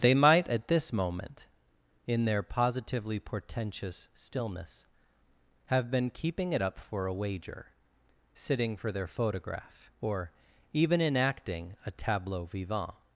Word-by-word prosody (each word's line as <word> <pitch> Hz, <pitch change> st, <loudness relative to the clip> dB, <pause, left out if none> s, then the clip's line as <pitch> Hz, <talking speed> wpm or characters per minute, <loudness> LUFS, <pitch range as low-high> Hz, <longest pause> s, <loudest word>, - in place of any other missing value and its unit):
They 125 Hz, +1 st, +9 dB
might 155 Hz, +5 st, +9 dB
at 115 Hz, -1 st, -1 dB
this 165 Hz, -1 st, +3 dB
moment, 90 Hz, -5 st, -3 dB, 0.6 s
in 115 Hz, -1 st, +2 dB
their 105 Hz, -2 st, +3 dB
positively 120 Hz, 0 st, 0 dB
portentous 100 Hz, -2 st, -6 dB
stillness, 95 Hz, -, -6 dB, 0.8 s
have 130 Hz, -2 st, +2 dB
been 125 Hz, -1 st, +2 dB
keeping 170 Hz, +6 st, -2 dB
it -, -, +2 dB
up 95 Hz, -1 st, -1 dB
for 95 Hz, -3 st, -4 dB
a 95 Hz, -, -1 dB
wager, 95 Hz, -3 st, -5 dB, 0.7 s
sitting 120 Hz, -5 st, 0 dB
for 110 Hz, +2 st, -3 dB
their 100 Hz, -1 st, -3 dB
photograph 100 Hz, 0 st, -4 dB
or 95 Hz, -6 st, -2 dB, 0.4 s
even 165 Hz, +2 st, +5 dB
enacting 125 Hz, -, +1 dB
a 105 Hz, -, -5 dB
tableau 95 Hz, -3 st, -2 dB
vivant. 95 Hz, +2 st, -4 dB
110 Hz, 130 wpm, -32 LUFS, 95-130 Hz, 0.8 s, They